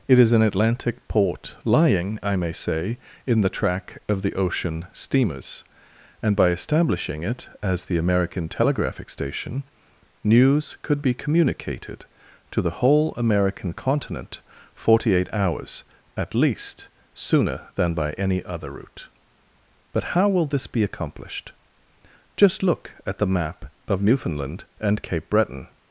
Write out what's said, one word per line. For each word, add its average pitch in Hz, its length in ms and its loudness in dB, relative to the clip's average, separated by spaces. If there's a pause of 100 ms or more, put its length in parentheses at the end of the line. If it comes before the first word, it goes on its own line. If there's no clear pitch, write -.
It 127 120 8
is 117 120 6
an 113 100 6
Atlantic 110 680 0
port, - 560 -2
lying, 107 600 2
I 101 120 0
may 85 180 0
say, 87 440 -2 (300)
in 113 140 4
the 95 100 2
track - 580 -4
of 98 140 0
the 101 100 0
ocean 87 580 -2
steamers, - 720 -2 (600)
and 107 120 2
by 95 140 4
establishing 87 760 0
it 110 260 -4 (120)
as 92 240 -2
the 90 120 0
American 87 520 0
telegraphic 117 600 -2
station, 87 540 -6 (600)
news 131 580 4
could 143 220 -2
be 127 100 2
communicated - 920 -2 (440)
to 104 140 0
the 85 140 -2
whole 151 380 2
American 101 580 0
continent - 680 -4 (320)
forty 113 400 2
eight 90 180 2
hours, 92 520 -2 (340)
at 90 180 -4
least, - 540 -2 (240)
sooner 98 640 0
than 87 180 2
by 76 200 -2
any 95 300 -2
other 78 280 -8
route. - 380 -16 (840)
But - 220 -4
how 196 140 4
will 180 180 2
this 139 180 -2
be 113 180 0
accomplished? - 720 -8 (840)
Just - 280 4
look - 320 -2 (100)
at 98 140 -6
the 101 80 2
map 90 380 -2 (220)
of 98 140 0
Newfoundland 82 640 0 (140)
and 104 240 0
Cape - 260 -4
Breton. 69 420 -2 (180)